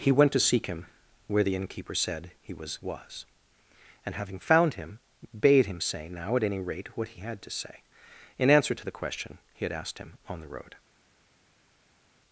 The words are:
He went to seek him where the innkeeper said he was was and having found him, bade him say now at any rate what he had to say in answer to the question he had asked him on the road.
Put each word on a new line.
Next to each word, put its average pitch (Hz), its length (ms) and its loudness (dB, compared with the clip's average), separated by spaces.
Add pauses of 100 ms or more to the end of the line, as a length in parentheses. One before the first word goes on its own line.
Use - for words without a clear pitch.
He 135 100 4
went 139 200 6
to 131 80 2
seek - 260 2
him 85 220 -6 (400)
where 104 160 4
the 95 100 2
innkeeper 95 400 -6
said 87 380 -4 (100)
he 95 140 -10
was 80 260 -10
was - 440 -10 (800)
and 90 120 -6
having 98 240 -6
found 165 340 4
him, 85 240 -12 (420)
bade 139 280 8
him 90 120 -8
say 82 300 -6
now 90 260 -4
at 117 80 2
any 101 140 0
rate 90 400 -6
what 113 120 -6
he 90 120 -18
had 107 220 -10
to - 100 -16
say - 300 -10 (560)
in 127 120 4
answer 143 260 6
to - 100 -10
the 95 120 -8
question - 420 -8 (140)
he - 120 -4
had 85 80 -4
asked 80 260 -8
him - 180 -14 (120)
on 90 100 -6
the 78 80 -12
road. - 300 -12 (1500)